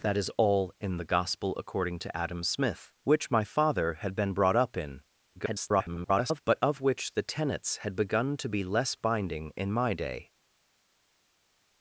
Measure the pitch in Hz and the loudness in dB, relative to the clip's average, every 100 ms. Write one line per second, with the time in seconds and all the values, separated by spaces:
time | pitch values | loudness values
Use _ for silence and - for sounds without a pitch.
0 | 107 101 95 - 107 101 92 - 101 87 | 2 0 0 2 4 4 2 -4 -4 -4
1 | 85 90 90 - 98 - - 101 90 87 | 0 0 0 -4 -2 -4 -4 -2 -2 -2
2 | - 82 85 87 85 - 135 - - _ | -6 -4 -4 -4 -6 -2 -2 -2 -12 _
3 | - 151 - 117 104 - 156 104 82 80 | 2 2 4 0 2 2 2 2 0 -2
4 | 101 95 101 92 95 107 127 90 76 67 | -4 0 0 4 4 4 2 -2 -6 -10
5 | _ _ _ 92 107 104 - 98 87 85 | _ _ _ -8 -4 -4 2 2 2 -6
6 | 87 98 123 156 - 113 135 143 135 127 | 2 2 2 -2 0 2 2 2 0 0
7 | - - - - 151 92 - - 104 95 | -2 -4 -4 -2 -2 -2 -4 -6 -6 -2
8 | 101 107 131 143 123 104 92 107 131 - | 0 0 0 -2 -2 -2 0 0 0 -2
9 | 113 113 95 78 78 - 98 110 123 85 | -2 0 -2 -4 -6 -4 -2 0 0 -2
10 | 73 62 - _ _ _ _ _ _ _ | -4 -6 -12 _ _ _ _ _ _ _
11 | _ _ _ _ _ _ _ _ | _ _ _ _ _ _ _ _